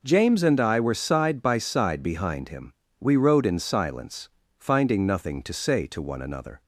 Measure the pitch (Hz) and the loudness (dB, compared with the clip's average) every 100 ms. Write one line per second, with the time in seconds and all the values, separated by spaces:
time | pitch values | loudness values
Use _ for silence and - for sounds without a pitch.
0 | 131 185 233 226 170 139 113 113 117 110 | 4 4 6 4 4 4 4 2 0 -2
1 | - 160 156 139 123 117 - 143 98 73 | 0 0 0 0 0 0 -2 0 0 0
2 | 71 80 92 71 67 69 69 _ _ _ | -4 -4 -4 -4 -8 -12 -16 _ _ _
3 | 127 139 139 151 123 87 - 107 80 64 | 0 4 4 4 2 -2 -2 -2 -2 -6
4 | - - - _ _ _ - 135 131 104 | -14 -16 -18 _ _ _ -2 0 2 2
5 | 95 95 82 69 - 85 - 127 67 - | 2 0 -4 -8 -8 -6 -2 -2 -4 -8
6 | 71 67 65 69 60 55 | -8 -8 -8 -10 -12 -16